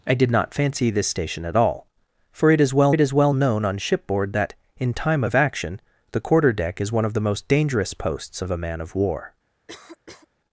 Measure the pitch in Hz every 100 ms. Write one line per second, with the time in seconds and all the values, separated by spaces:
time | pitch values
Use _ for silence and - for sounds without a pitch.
0 | - 127 123 117 - - 143 - 120 104
1 | - - 82 - 85 107 110 - _ _
2 | _ _ _ - 156 156 139 131 143 151
3 | 143 139 143 135 139 110 104 98 - 185
4 | - 98 101 104 95 - _ - 127 117
5 | 156 156 110 127 143 - 80 92 _ _
6 | _ 113 - 160 143 104 85 - 101 113
7 | 110 110 107 101 - 143 151 123 92 -
8 | - 69 - - 90 87 82 82 82 95
9 | 98 73 - _ _ _ - - - -
10 | - - _ _ _